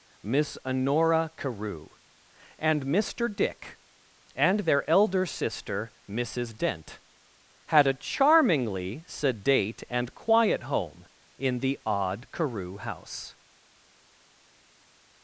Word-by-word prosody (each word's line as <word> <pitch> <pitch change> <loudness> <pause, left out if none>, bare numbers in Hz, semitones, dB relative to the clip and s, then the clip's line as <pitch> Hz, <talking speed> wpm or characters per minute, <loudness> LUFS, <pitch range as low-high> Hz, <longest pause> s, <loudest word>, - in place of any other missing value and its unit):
Miss 140 +8 0
Honora 155 +5 +2
Carew 105 - -6 0.7
and 155 -3 +1
Mister 205 - 0
Dick 205 -2 -3 0.6
and 195 +3 +3
their 150 -7 +1
elder 185 +1 +4
sister, 110 - -4
Missus 120 +2 -3
Dent, 85 -6 -4 0.7
had 150 -3 +6
a 135 - +4
charmingly 135 - +3
sedate 125 -4 0
and 120 0 -2
quiet 225 -1 +3
home - - -4 0.3
in 130 -2 -1
the 135 +2 -1
odd 100 +1 -2
Carew 100 - -4
house. - - -8
135 Hz, 95 wpm, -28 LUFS, 110-165 Hz, 0.7 s, had